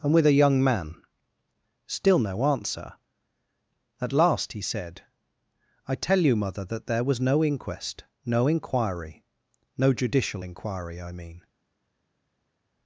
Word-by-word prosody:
"And 145 Hz, +1 st, +2 dB
with 165 Hz, -2 st, +6 dB
a 150 Hz, -, +7 dB
young 140 Hz, -2 st, +5 dB
man?" 95 Hz, -12 st, 0 dB, 0.9 s
Still 190 Hz, -2 st, +3 dB
no 110 Hz, -, -1 dB
answer. 145 Hz, -4 st, -2 dB, 1.1 s
At 125 Hz, +1 st, -4 dB
last 165 Hz, +3 st, +3 dB
he 105 Hz, -, -8 dB
said: 90 Hz, -5 st, -5 dB, 0.8 s
"I 135 Hz, -, -1 dB
tell 190 Hz, +8 st, +2 dB
you, 145 Hz, -8 st, +4 dB
mother, 100 Hz, -2 st, -4 dB
that 115 Hz, +4 st, -8 dB
there 115 Hz, 0 st, 0 dB
was 130 Hz, -1 st, 0 dB
no 135 Hz, +5 st, +3 dB
inquest 145 Hz, -4 st, -4 dB, 0.2 s
no 120 Hz, +2 st, +1 dB
inquiry. 110 Hz, -, -2 dB, 0.5 s
No 135 Hz, +1 st, +4 dB
judicial 120 Hz, -6 st, -1 dB
inquiry, 90 Hz, -1 st, -8 dB
I 85 Hz, 0 st, -10 dB
mean." 85 Hz, 0 st, -14 dB
120 Hz, 130 wpm, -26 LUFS, 95-140 Hz, 1.1 s, a